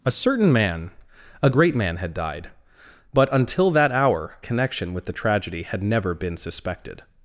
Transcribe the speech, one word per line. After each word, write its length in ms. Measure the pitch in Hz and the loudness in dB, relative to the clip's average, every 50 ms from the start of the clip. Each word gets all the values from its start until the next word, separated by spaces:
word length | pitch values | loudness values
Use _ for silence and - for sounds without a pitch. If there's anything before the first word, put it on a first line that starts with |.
| _ | _
A 60 | 131 | 0
certain 400 | - - - 254 269 240 214 180 | 0 2 2 2 4 4 4 4
man 400 | 131 113 107 92 82 82 82 85 - - - - - - - - - - - | 6 4 4 2 0 -4 -8 -10 -14 -18 -20 -20 -20 -20 -20 -20 -6 0 0
a 60 | 139 | 2
great 260 | 127 139 170 175 - | 4 4 4 4 2
man 220 | 120 104 87 82 | 0 -2 -2 -2
had 160 | 85 92 85 80 | -4 -8 -8 -6
died, 360 | 90 82 78 73 87 87 - - - _ _ _ _ - - - _ _ _ - | -6 -6 -6 -6 -10 -14 -16 -20 -20 _ _ _ _ -20 -20 -20 _ _ _ 2
but 160 | 135 135 135 | 2 2 4
until 380 | 139 131 127 - - - 185 190 | 4 0 0 0 2 2 2 4
that 200 | 160 151 147 139 | 4 4 2 2
hour 460 | 123 131 139 135 101 80 78 85 - - | 2 2 2 2 2 0 -4 -10 -14 -18
Connection 540 | - - 120 120 131 127 - - 92 87 90 | -8 -4 -2 -2 -2 -2 -4 -6 -6 -6 -6
with 120 | 90 - | -6 -6
the 80 | - 85 | -8 -8
tragedy 500 | - - 110 107 101 - 90 87 85 85 | -2 0 0 0 0 -2 -4 -8 -8 -8
had 180 | - - 95 98 | -6 -6 -4 -2
never 300 | 104 113 113 92 90 85 | 0 0 0 0 -2 -4
been 240 | 82 92 87 82 | -4 -6 -6 -6
suspected. 640 | - - 82 - - - 92 90 - - - - - - _ _ _ | -6 -8 -8 -8 -8 -6 -8 -10 -8 -12 -16 -16 -16 -18 _ _ _